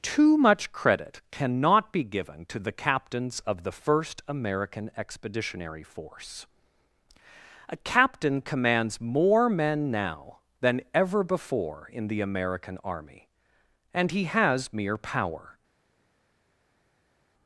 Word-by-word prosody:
Too 305 Hz, +1 st, +6 dB
much 215 Hz, -8 st, +5 dB
credit -, -, +1 dB
cannot 155 Hz, -, +3 dB
be 175 Hz, -6 st, 0 dB
given 90 Hz, -, -8 dB
to -, -, -8 dB
the -, -, -5 dB
captains 125 Hz, 0 st, -2 dB
of 95 Hz, -5 st, -5 dB
the -, -, -5 dB
first 150 Hz, 0 st, -1 dB
American 110 Hz, -5 st, -5 dB
Expeditionary 90 Hz, -8 st, -8 dB
Force. -, -, -14 dB, 1.2 s
A -, -, -8 dB
captain 200 Hz, -, +3 dB
commands 120 Hz, -5 st, +1 dB
more 180 Hz, -, +4 dB
men 150 Hz, -, 0 dB
now 95 Hz, -9 st, -5 dB, 0.2 s
than 125 Hz, 0 st, +2 dB
ever 195 Hz, +2 st, +3 dB
before 130 Hz, -, -4 dB
in 115 Hz, -3 st, -7 dB
the 105 Hz, 0 st, -3 dB
American 95 Hz, -1 st, -4 dB
army 80 Hz, -7 st, -10 dB, 0.6 s
and 180 Hz, -1 st, +1 dB
he 195 Hz, +1 st, -1 dB
has 160 Hz, -, +2 dB
mere 105 Hz, 0 st, -3 dB
power. -, -, -5 dB
125 Hz, 115 wpm, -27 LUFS, -, 1.2 s, Too